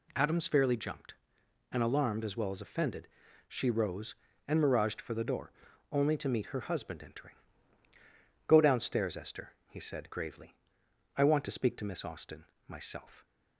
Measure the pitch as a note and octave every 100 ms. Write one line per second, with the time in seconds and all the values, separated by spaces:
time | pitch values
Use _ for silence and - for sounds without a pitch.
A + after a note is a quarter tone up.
0 | _ - D3 E3+ - C#3+ C3+ A#2 G2+ E2
1 | - - _ _ _ _ _ B2+ A#2 C#3
2 | B2+ G#2+ G#2+ G#2 G2+ F#2+ G2+ - D3 E2+
3 | - _ - - _ - C3 A2 G#2+ F2+
4 | A2 - _ _ - D#3+ D3 B2 G#2+ -
5 | - A2+ A#2 A2 - _ - - _ C#3+
6 | D3 D3+ C#3+ A#2 - C3 - E3+ - D#2+
7 | D#2 - - - _ _ _ _ _ -
8 | - - _ _ - D#3 D3+ B2 - A2+
9 | F#2+ E2 - - G2 _ _ F#2 - D#2+
10 | D2+ - D#2+ D#2 C#2 _ _ _ _ _
11 | _ - C#3+ D3 - - B2 - G#2 F#2
12 | F2 D#2+ - D#2 - _ - D#2 - -
13 | - - _ _ _